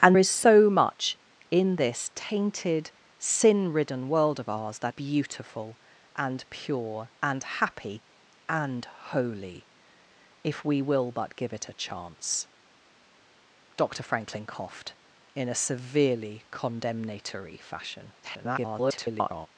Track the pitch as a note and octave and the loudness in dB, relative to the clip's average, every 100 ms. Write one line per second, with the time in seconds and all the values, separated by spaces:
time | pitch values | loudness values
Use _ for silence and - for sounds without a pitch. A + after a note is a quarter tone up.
0 | F#3 F#3+ F#3+ - A#3+ G#3+ G#3+ F#3 B2 - | 10 8 6 6 8 10 8 6 4 2
1 | - - _ _ - E3+ F#3+ F3+ B2 A#2+ | -6 -6 _ _ 0 2 2 2 0 -2
2 | - - - G#3 G3+ - F#3 D#3+ D3+ _ | -10 -10 -6 -2 -2 -2 -2 -2 -4 _
3 | _ _ - - A3+ G#3 F#3 D#3 C#3+ B2+ | _ _ -4 6 6 6 2 0 0 -4
4 | C3 D#3+ D3+ C#3 A2+ G#2+ G#2+ G#2+ A#2+ - | 0 4 4 2 -4 -4 -6 -4 -6 -4
5 | C#3 D3 C#3 - - A#2 A2 A2+ - - | 0 0 0 -8 -12 -10 -12 -14 -20 -20
6 | _ - C#3 C3 - - - C3+ A2+ A2 | _ -4 -4 -4 -10 -12 -4 -4 -4 -8
7 | A#2 _ C#3+ C3+ - - G#3+ - G#2 G#2 | -10 _ -2 -2 -6 -2 -2 -2 -10 -10
8 | _ _ _ _ - D#3+ C#3+ B2 - - | _ _ _ _ -4 -2 -2 -4 -8 -16
9 | - D3+ B2 G#2 F#2+ F2+ _ _ _ _ | -4 -2 -2 -4 -10 -14 _ _ _ _
10 | _ _ _ _ D#3 - D3+ C#3+ C3+ C#3 | _ _ _ _ -6 -2 0 0 2 2
11 | B2 A#2+ G#2+ - B2 A2 - - - F#2 | 0 -2 -6 -4 -6 -6 -10 -10 -8 -8
12 | F2 D#2 - - - _ _ _ _ _ | -10 -10 -6 -6 -6 _ _ _ _ _
13 | _ _ _ _ _ _ _ - C#3 - | _ _ _ _ _ _ _ -2 -2 -2
14 | - A#2+ G#2+ G#2+ G#2+ - F#2 - - - | -4 -4 -4 -10 -10 -10 -10 -12 -16 -18
15 | _ _ _ C3+ B2 A#2+ - B2+ B2 D3 | _ _ _ -6 -4 -2 -2 -4 0 4
16 | C#3 A#2 G#2+ G#2+ - - B2+ A#2 A#2 A2+ | 4 2 -4 -12 -14 -6 -6 -4 -4 -4
17 | A2 G2+ - G2+ F2 E2 - E2+ - G#2+ | -6 -8 -10 -10 -12 -18 -14 -12 -12 -14
18 | G#2 - - - - B2+ A2+ G#2+ C3 - | -18 -18 -16 -10 -6 -4 -4 -2 -2 -2
19 | A#2 G#2+ F#2+ E2+ D#2+ | -6 -4 -4 -4 -12